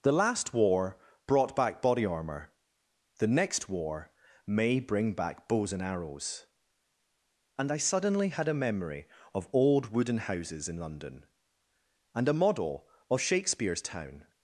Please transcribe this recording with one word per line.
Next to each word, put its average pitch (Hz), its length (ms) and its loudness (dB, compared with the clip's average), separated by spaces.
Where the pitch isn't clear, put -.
The 139 80 6
last 208 400 0
war 95 460 2
brought 135 280 2
back 120 240 0
body 123 280 2
armour; 80 460 -6
the 110 80 2
next 156 420 0
war 78 420 -6
may 113 320 2
bring 107 340 0
back 85 340 -6
bows 104 240 2
and 92 100 -4
arrows. 87 680 -6
And 139 160 -2
I 151 60 -2
suddenly 196 520 0
had 160 180 -2
a 160 80 2
memory 95 520 -2
of 95 180 -2
old 135 380 4
wooden 120 260 0
houses 85 500 -6
in 85 120 -6
London; 73 480 -10
and 123 120 0
a 147 60 2
model 156 540 0
of 131 100 2
Shakespeare's 127 640 0
town. 73 440 -12